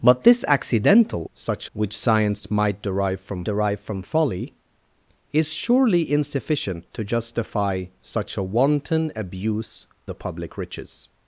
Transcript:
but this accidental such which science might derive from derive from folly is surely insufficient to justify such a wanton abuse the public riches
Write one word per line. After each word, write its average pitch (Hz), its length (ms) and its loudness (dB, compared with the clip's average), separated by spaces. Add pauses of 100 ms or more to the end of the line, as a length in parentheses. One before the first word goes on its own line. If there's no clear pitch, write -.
but 123 200 4
this 240 240 6
accidental 131 880 2
such - 380 -4
which 107 240 -2
science 107 540 2
might 104 320 0
derive 95 380 -2
from 90 240 -6
derive 104 360 0
from 95 220 -6
folly 120 520 -2 (800)
is 156 200 2
surely 226 560 2
insufficient 143 840 -2
to 117 100 -6
justify 101 840 -2 (160)
such - 360 -4
a 101 60 -2
wanton 147 720 0
abuse 104 720 -4 (180)
the 92 80 -8
public 85 420 -8
riches - 520 -10 (200)